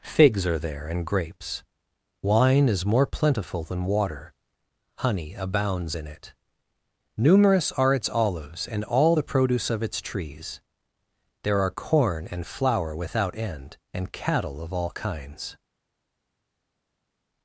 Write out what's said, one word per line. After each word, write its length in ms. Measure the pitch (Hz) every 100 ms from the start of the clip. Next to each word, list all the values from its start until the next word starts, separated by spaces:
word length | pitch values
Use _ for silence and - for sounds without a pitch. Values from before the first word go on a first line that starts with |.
Figs 460 | - - 147 104 90
are 120 | 82
there 280 | 80 71 76
and 180 | 87
grapes; 580 | 82 98 80 - - - _ _ _ _ _ _
wine 440 | 101 110 127 135 139
is 200 | 95 95
more 180 | 117
plentiful 580 | 135 - 151 127 92 87
than 220 | 82 90
water; 480 | 90 104 98 73 - _ _ _ _ _ _ -
honey 380 | 127 98 78
abounds 600 | 101 95 101 104 92 85
in 140 | 82 76
it; 260 | 76 - _ _ _ _ _ _ _ _ -
numerous 520 | 127 196 202 190 -
are 200 | - 131
its 140 | 135 -
olives 580 | 117 110 85 76 85 -
and 200 | 107 104
all 320 | 123 160
the 100 | 165
produce 480 | - 131 131 123 -
of 120 | 110
its 180 | 110 -
trees; 600 | - 101 78 73 78 - _ _ _ _ _ _ _ _
there 180 | 104 101
are 100 | 95
corn 560 | - - 156 113 82 82
and 160 | 90
flour 480 | 87 - 131 110 80
without 440 | 78 87 113 98 -
end, 400 | 110 73 69 - _
and 180 | 92 98
cattle 500 | - - 151 87 69
of 120 | 85
all 180 | 90 87
kinds. 680 | - 110 78 69 73 - - _ _ _ _ _ _ _ _ _ _ _ _ _ _ _ _ _ _